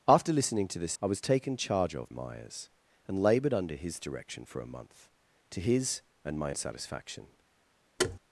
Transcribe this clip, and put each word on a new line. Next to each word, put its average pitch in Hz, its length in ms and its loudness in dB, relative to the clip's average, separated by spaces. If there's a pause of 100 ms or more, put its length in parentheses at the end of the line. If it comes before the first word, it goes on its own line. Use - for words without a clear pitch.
After 156 260 8
listening 113 360 2
to 87 100 -8
this 85 220 -4
I 101 60 0
was 98 140 2
taken 131 360 2
charge 90 380 0
of 60 180 -8
Myers, 58 640 -12 (360)
and 95 140 -2
labored 123 320 4
under 90 240 -2
his 82 240 -8
direction 62 460 -10
for 64 160 -10
a 60 40 -12
month, 62 440 -16 (400)
to - 100 -8
his 123 400 0 (240)
and 76 160 -4
my 71 140 -2
satisfaction. - 800 -10 (960)